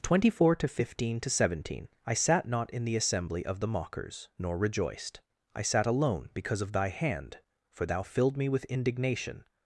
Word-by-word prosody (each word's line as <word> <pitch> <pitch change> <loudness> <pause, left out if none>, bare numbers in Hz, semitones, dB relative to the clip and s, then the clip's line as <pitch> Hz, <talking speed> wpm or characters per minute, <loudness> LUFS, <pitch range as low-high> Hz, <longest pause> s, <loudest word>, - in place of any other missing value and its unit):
Twenty 195 +6 +5
four 165 0 +6
to 155 - 0
fifteen 120 -2 -3
to 135 - -5
seventeen 105 - +1 0.2
I - - +1
sat - - +4
not 115 -1 -2
in 120 -1 -3
the 115 -1 -1
assembly 90 -6 0
of 95 0 -4
the 105 - -1
mockers, 105 -3 -6
nor 85 -1 -3
rejoiced; 105 +1 -2 0.3
I - - -6
sat 105 - +3
alone 130 +5 +1
because 110 -3 -2
of 100 - -8
thy 95 -2 +1
hand: 95 0 -3 0.3
for - - -4
thou 90 +2 -1
filled 125 +9 +1
me 135 0 0
with 135 0 0
indignation. 125 -2 -2
115 Hz, 185 wpm, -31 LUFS, 95-130 Hz, 0.3 s, four